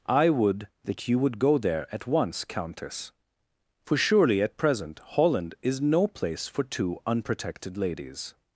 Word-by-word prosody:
"I 160 +3 +5
would 105 -8 +2 0.2
that 100 +4 -6
you 120 +1 +3
would 130 -5 0
go 145 +3 +5
there 80 - -1
at - - -8
once, - - +1
countess; - - -8 0.7
for 150 - +1
surely 135 - +5
at 105 - -1
present 105 - 0
Holland 85 -2 +1
is 130 +2 -1
no 160 +7 +4
place 85 - -5
for 140 - -2
two 95 -9 -4
unprotected 110 -4 -4
ladies. 80 -9 -5
115 Hz, 155 wpm, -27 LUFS, 95-140 Hz, 0.7 s, I